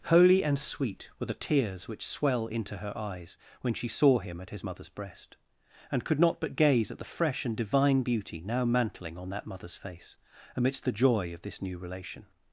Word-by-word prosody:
Holy 180 +3 +8
and 145 -2 +2
sweet 135 -6 -4
were - - -3
the - - -2
tears 105 - 0
which 110 - -5
swell 125 -6 +1
into 110 -2 -4
her 105 +1 -7
eyes 95 -5 -7 0.2
when 120 - 0
she 115 +1 -3
saw 130 +2 +5
him 90 -3 -9
at 95 - -12
his 105 -1 -8
mother's 90 -3 -8
breast, 100 -3 -11 0.6
and 125 - -1
could 155 -2 +1
not 170 0 +5
but - - -4
gaze 140 -8 +4
at - - -10
the - - -8
fresh 155 -7 -1
and 115 -3 -2
divine 135 +4 +3
beauty 110 -9 -2
now 125 +4 0
mantling 110 -9 0
on 90 +1 -8
that 100 +2 -6
mother's 90 -2 -9
face, 90 -3 -12 0.4
amidst 130 +2 0
the 125 - +2
joy 110 -7 +3
of 85 - -12
this 100 -1 -8
new 95 -2 -5
relation. 90 +1 -9
110 Hz, 205 wpm, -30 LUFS, 95-135 Hz, 0.6 s, Holy